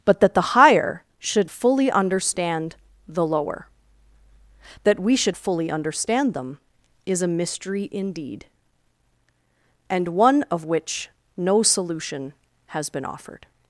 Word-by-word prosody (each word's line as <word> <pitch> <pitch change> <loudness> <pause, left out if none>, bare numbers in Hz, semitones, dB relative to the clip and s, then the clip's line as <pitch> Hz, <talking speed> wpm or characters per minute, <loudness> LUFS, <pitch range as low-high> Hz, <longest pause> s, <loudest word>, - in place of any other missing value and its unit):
But 200 - +4
that 200 - +5
the 185 - +4
higher 260 +11 +6 0.2
should 200 -7 0
fully 260 +8 +2
understand 180 -5 -1 0.3
the 170 0 -1
lower; 155 -2 -4 1.2
that 205 -2 +3
we 235 +8 +2
should 210 -8 +1
fully 165 -5 -4
understand 210 - -1
them, 130 +3 -10 0.5
is 185 -1 -1
a 180 - 0
mystery 175 +3 -4
indeed, 190 -7 -8 1.4
and 180 -2 -1
one 250 +11 +4
of 170 -2 -3
which 160 0 -4 0.3
no 190 +5 +2
solution 160 -9 0 0.3
has 150 -1 -6
been 140 -3 -8
offered. - - -14
185 Hz, 125 wpm, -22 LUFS, 160-205 Hz, 1.4 s, higher